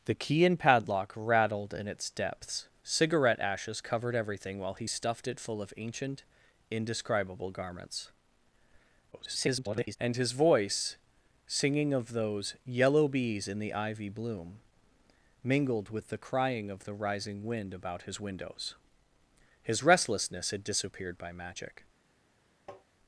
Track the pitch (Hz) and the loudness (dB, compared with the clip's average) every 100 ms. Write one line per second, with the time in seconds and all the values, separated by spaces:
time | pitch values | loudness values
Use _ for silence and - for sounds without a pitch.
0 | - 110 - 151 180 175 151 120 104 98 | -2 -2 2 6 6 8 8 8 6 -2
1 | 98 113 110 113 107 104 101 95 101 - | -2 -6 4 6 6 0 -6 -6 -6 -6
2 | - - 98 - - - - _ - - | -8 -4 -4 -4 -8 -10 -10 _ -6 2
3 | 160 165 127 110 98 95 - 107 - 117 | 4 6 6 4 0 -2 -4 -8 -2 -2
4 | 120 120 107 101 95 98 95 98 113 - | 0 0 -2 -4 -6 -4 -4 -4 -6 -2
5 | 117 117 127 120 - 110 98 - 113 - | -2 -2 -4 -6 -6 -6 -6 -8 -8 -6
6 | 135 139 _ _ _ _ _ 110 110 113 | -6 -6 _ _ _ _ _ -2 -2 -4
7 | - 110 95 92 92 92 92 90 92 - | 0 0 0 -6 -8 -6 -8 -10 -10 -12
8 | - _ _ _ _ _ _ - _ _ | -12 _ _ _ _ _ _ -20 _ _
9 | _ - - - - 127 101 104 117 101 | _ -18 -8 -2 0 0 -2 -2 -2 -2
10 | 120 120 123 127 160 135 98 - - - | -2 0 0 4 6 6 4 -2 -4 -8
11 | _ _ _ _ _ - 143 147 147 135 | _ _ _ _ _ 0 2 2 2 0
12 | 113 117 107 104 95 - 135 123 131 151 | 0 -2 -2 -2 -6 -10 -6 4 6 6
13 | 147 135 120 104 95 101 107 104 107 107 | 4 2 0 -2 -4 -4 -2 -2 -4 -4
14 | 101 107 117 104 85 107 _ _ _ _ | -6 -6 -6 -6 -8 -14 _ _ _ _
15 | _ _ _ _ 120 139 135 113 98 107 | _ _ _ _ 2 4 4 0 -2 -8
16 | - 110 - 131 131 120 101 98 - 104 | -4 -8 -2 0 2 0 -4 -8 -10 -4
17 | 104 101 104 101 107 117 98 92 92 87 | -2 -2 -4 -6 -4 -4 -4 -6 -8 -8
18 | - 98 101 92 82 - - - _ _ | -8 -8 -6 -6 -8 -8 -12 -12 _ _
19 | _ _ _ _ _ _ - 110 143 180 | _ _ _ _ _ _ -2 2 6 6
20 | - 98 - 90 - 101 - - 98 - | 6 -2 -2 -6 -4 -4 -2 -4 -4 -8
21 | 92 87 87 87 87 87 - - - _ | -8 -8 -12 -10 -12 -10 -14 -14 -20 _
22 | _ _ _ _ _ _ - 381 _ _ | _ _ _ _ _ _ -20 -20 _ _